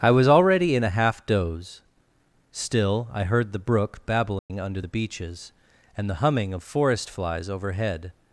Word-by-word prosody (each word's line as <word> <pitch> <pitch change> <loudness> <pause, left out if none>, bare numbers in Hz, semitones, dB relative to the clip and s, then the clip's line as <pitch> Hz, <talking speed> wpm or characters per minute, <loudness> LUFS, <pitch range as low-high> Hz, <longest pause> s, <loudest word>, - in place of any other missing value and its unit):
I 120 - +7
was 130 +2 +7
already 175 +1 +6
in 120 - +2
a 110 - +1
half 115 +3 +1
doze; 90 -4 -2 0.7
still 110 +1 -1
I 100 - -3
heard 115 +2 0
the 110 - -6
brook 105 +1 -1
babbling 100 -4 -2
under 95 0 -6
the 90 - -7
beeches 90 -4 -7 0.5
and 100 0 -4
the 95 +7 -6
humming 120 -11 +1
of 90 - -9
forest 130 - 0
flies 85 -1 -6
overhead. 95 -2 -5
105 Hz, 165 wpm, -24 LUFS, 95-115 Hz, 0.7 s, I